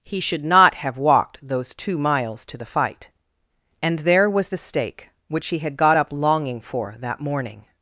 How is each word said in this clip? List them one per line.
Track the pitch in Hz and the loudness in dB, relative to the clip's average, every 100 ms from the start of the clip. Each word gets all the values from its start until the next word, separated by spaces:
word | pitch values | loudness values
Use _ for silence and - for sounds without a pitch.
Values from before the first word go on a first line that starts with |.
He | - 196 | -8 -4
should | - 160 | -4 -4
not | 151 180 185 | 4 6 6
have | - 139 123 | 4 -8 0
walked | 143 131 - - | 4 4 2 -10
those | 135 127 123 | -6 -4 -4
two | - - 165 | -8 -6 -2
miles | 147 143 113 107 | 0 0 -2 -8
to | - 120 | -12 -12
the | |
fight. | 117 160 120 - - _ _ _ _ _ _ _ | -6 -2 -2 -4 -20 _ _ _ _ _ _ _
And | 165 165 | -4 0
there | 156 180 208 | 2 4 4
was | 196 185 | 0 -2
the | 180 | -4
steak | - 151 110 - - _ _ | -2 -2 -4 -8 -20 _ _
which | 160 - | -6 -4
he | 165 | -4
had | 156 139 | -6 2
got | 156 160 | 4 4
up | 147 | 2
longing | 143 151 156 139 120 | 0 2 2 0 -8
for | - 127 101 110 | -6 -6 -6 -8
that | 123 - | -8 -6
morning. | 143 143 120 104 _ _ | -4 -4 -6 -12 _ _